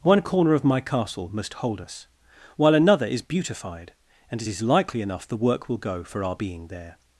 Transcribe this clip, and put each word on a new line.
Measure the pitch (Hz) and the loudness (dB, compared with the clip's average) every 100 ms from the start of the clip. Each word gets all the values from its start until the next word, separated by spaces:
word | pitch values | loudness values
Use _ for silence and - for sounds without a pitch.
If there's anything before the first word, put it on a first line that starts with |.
One | 165 202 | 6 4
corner | 196 185 165 | 4 2 4
of | 151 | 4
my | 139 131 | 4 0
castle | - 131 107 - 90 | -2 -4 -4 -8 -8
must | 107 98 - | -8 -8 -6
hold | 123 98 | -6 -6
us, | 87 - - _ _ _ - - | -10 -18 -20 _ _ _ -18 2
while | 151 156 | 4 6
another | 170 190 110 | 6 4 2
is | 123 | -4
beautified, | - 180 - - 95 85 87 _ _ _ _ | -4 -4 -4 -8 -10 -12 -16 _ _ _ _
and | 117 | -8
it | 110 | -6
is | 90 | -4
likely | 110 165 196 120 | 2 2 0 -4
enough | 101 92 - | -4 -6 -8
the | 113 | 0
work | 120 - - | 0 0 -4
will | 117 | -6
go | 107 90 | -6 -8
for | 87 107 | -8 -6
our | 95 92 | -4 -4
being | 101 85 85 | -8 -8 -14
there." | 87 85 - _ | -16 -16 -20 _